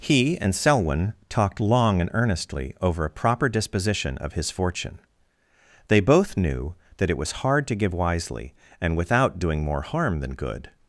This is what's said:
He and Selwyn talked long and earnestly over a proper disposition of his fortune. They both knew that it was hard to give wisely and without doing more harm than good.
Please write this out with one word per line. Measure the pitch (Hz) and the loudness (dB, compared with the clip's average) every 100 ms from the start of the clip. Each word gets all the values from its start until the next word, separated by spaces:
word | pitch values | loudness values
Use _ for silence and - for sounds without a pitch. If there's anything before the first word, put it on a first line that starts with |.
He | - 143 131 175 | 4 4 4 0
and | 98 | 0
Selwyn | 95 151 139 80 73 98 - _ | 2 2 2 2 0 -2 -4 _
talked | - 101 - | 0 0 0
long | 104 123 113 95 | 2 4 4 2
and | 85 | 0
earnestly | - 120 - - 71 65 - | 0 0 -2 -4 -6 -8 -2
over | 90 82 | -2 0
a | 78 | -4
proper | - 117 120 135 | 0 -2 0 0
disposition | 110 - 101 98 104 76 67 | -2 -2 -2 -2 -2 -4 -6
of | - | -6
his | - 78 | -6 -6
fortune. | - 92 - - - _ _ _ _ _ _ _ - - | -2 -4 -2 -10 -14 _ _ _ _ _ _ _ -20 2
They | 104 | 4
both | 95 165 202 | 6 4 4
knew | - 82 64 71 - _ - | 0 -2 -2 -6 -10 _ -4
that | 90 | -2
it | 67 | 0
was | 76 - | -4 -4
hard | 131 143 135 | 0 0 0
to | |
give | 107 104 | -2 0
wisely | 87 87 85 - 55 62 _ _ - | 0 0 0 -4 -10 -10 _ _ -4
and | 87 | -2
without | 82 85 120 131 90 | 0 2 2 2 0
doing | 85 78 | -2 0
more | 76 71 | -2 -4
harm | - 160 147 80 | -4 -4 -2 -2
than | 65 | -6
good. | 65 65 57 - _ | -6 -8 -8 -12 _